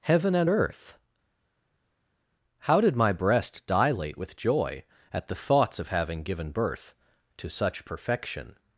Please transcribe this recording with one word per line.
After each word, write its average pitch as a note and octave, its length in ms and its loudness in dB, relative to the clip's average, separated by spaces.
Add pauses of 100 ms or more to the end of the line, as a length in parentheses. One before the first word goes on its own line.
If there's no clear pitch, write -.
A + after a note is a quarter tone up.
Heaven F3 300 4
and F3 160 4
earth! E3 500 0 (1600)
how E3+ 200 4
did G3 140 4
my A2+ 160 4
breast F#2+ 560 0
dilate F#2+ 500 0
with - 200 -10
joy F2+ 480 -2 (280)
at F#2 140 -6
the F#2 80 -6
thoughts C#3 460 2
of D#2+ 80 -8
having E2 340 -2
given E2 300 -6
birth - 420 -4 (440)
to E2 100 -10
such - 360 -4
perfection! - 720 -8 (200)